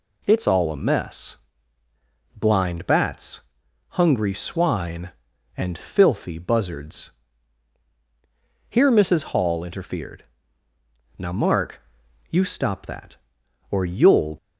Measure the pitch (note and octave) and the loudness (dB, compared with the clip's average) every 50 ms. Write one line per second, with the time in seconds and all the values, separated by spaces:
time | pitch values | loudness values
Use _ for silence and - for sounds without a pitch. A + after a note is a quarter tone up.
0 | _ _ _ _ _ - G#3+ A3 - A2 F#2+ F#2 F2 D#2 D2+ C#2 E2+ B2+ D3+ A#2 | _ _ _ _ _ 2 2 2 4 0 2 2 0 -2 -4 -4 -2 -2 -2 -2
1 | D2 - - - - - - _ _ _ _ _ _ _ _ _ _ _ _ _ | -2 -6 -12 -14 -14 -14 -16 _ _ _ _ _ _ _ _ _ _ _ _ _
2 | _ _ _ _ _ _ _ - - G#2+ G#2+ G2 F#2 F2+ F2 E2+ - - D3+ F3 | _ _ _ _ _ _ _ 0 2 4 4 4 2 0 -4 -6 -2 0 0 2
3 | C#3 E2 D2 - - - - - _ _ _ _ _ _ _ _ _ _ - - | 0 -2 -4 -8 -10 -10 -10 -10 _ _ _ _ _ _ _ _ _ _ -2 0
4 | F3 E3+ C#3 G#2+ G#2+ G2+ G2 - - - - D#3+ F3 D#3+ B2 F#2+ F2 E2 E2+ F2 | 2 2 2 2 0 -2 -2 -4 -8 -6 -2 -2 0 0 0 -2 -2 -6 -6 -8
5 | F2 - _ _ _ _ _ _ _ _ _ - F#2 F2+ F2 - - - - - | -10 -12 _ _ _ _ _ _ _ _ _ -6 -4 -4 -6 -8 -12 -2 4 4
6 | G3 E3 A2+ - - F#2 D#2+ E2+ F2 - A#2 A#2 G2+ F2 E2 C#2+ D2 D2+ - - | 4 4 4 0 -6 -10 -10 -8 -2 0 0 0 0 -2 -8 -10 -10 -10 -10 -10
7 | - - _ _ _ _ _ _ _ _ _ _ _ _ _ _ _ _ _ _ | -10 -10 _ _ _ _ _ _ _ _ _ _ _ _ _ _ _ _ _ _
8 | _ _ _ _ _ _ _ _ _ _ _ _ _ _ - A#3 C#4 C#4 A#3+ G#3+ | _ _ _ _ _ _ _ _ _ _ _ _ _ _ 2 4 4 6 6 4
9 | G3 - F3+ D#3 - - - A2+ F#2 F2 E2+ E2 F2 F2+ - G2 F#2 - - E2+ | 4 4 2 0 0 -2 -2 0 0 0 -2 -2 -4 -6 -8 -8 -8 -6 -6 -8
10 | C#2 G1+ - - _ _ _ _ _ _ _ _ _ _ _ _ _ _ _ _ | -8 -10 -14 -20 _ _ _ _ _ _ _ _ _ _ _ _ _ _ _ _
11 | _ _ _ - F2+ F2 F2+ G2+ D3+ F#3+ D3 G2+ F2+ - - - _ _ _ _ | _ _ _ -8 -6 -6 -2 -2 0 2 2 0 0 -4 -10 -20 _ _ _ _
12 | _ _ _ _ _ _ - F3 F#3+ - - - C#3 A2 G2 - - - A#1 G1+ | _ _ _ _ _ _ 0 0 0 0 -2 -2 -2 -2 -2 -4 -8 -12 -12 -12
13 | - - - _ _ _ _ _ _ _ _ _ _ _ - F#2+ F#2+ F2 F2+ G#2 | -12 -18 -20 _ _ _ _ _ _ _ _ _ _ _ -2 -2 -2 -2 2 4
14 | D3+ G3 E3+ G2+ D2+ D#2 D#2+ - _ _ _ | 6 6 6 6 2 -2 -8 -12 _ _ _